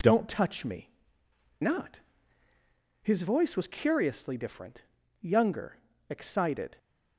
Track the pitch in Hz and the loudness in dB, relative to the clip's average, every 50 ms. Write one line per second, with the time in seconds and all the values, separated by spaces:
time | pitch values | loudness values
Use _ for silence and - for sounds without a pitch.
0 | - - 226 220 - - - - 196 - - - - 120 92 - - _ _ _ | 8 8 6 6 2 -2 0 0 0 0 0 -6 -6 -6 -6 -8 -10 _ _ _
1 | _ _ _ _ _ _ _ _ _ _ _ _ 151 214 330 - 92 - - - | _ _ _ _ _ _ _ _ _ _ _ _ -2 0 0 -2 -6 -10 -18 -20
2 | _ _ _ _ _ _ _ _ _ _ _ _ _ _ _ _ _ _ _ _ | _ _ _ _ _ _ _ _ _ _ _ _ _ _ _ _ _ _ _ _
3 | _ - 214 165 175 170 226 311 349 - - 190 170 - - - - 294 320 302 | _ 0 0 0 2 0 2 2 2 0 0 -4 -6 -4 -10 -2 0 2 2 2
4 | 190 139 123 - - - 131 117 120 113 - - 90 104 - - - _ _ _ | 2 0 -2 -4 -8 -6 -6 -6 -6 -8 -8 -12 -16 -16 -18 -20 -20 _ _ _
5 | _ _ _ _ - 170 180 226 233 208 160 - - - - - _ _ _ _ | _ _ _ _ -4 2 4 4 4 4 0 -2 -8 -10 -14 -20 _ _ _ _
6 | _ _ 143 - - - - 208 180 165 139 110 85 - - - _ _ _ _ | _ _ -12 -10 -10 -4 -2 0 0 0 0 -4 -6 -8 -10 -20 _ _ _ _
7 | _ _ _ | _ _ _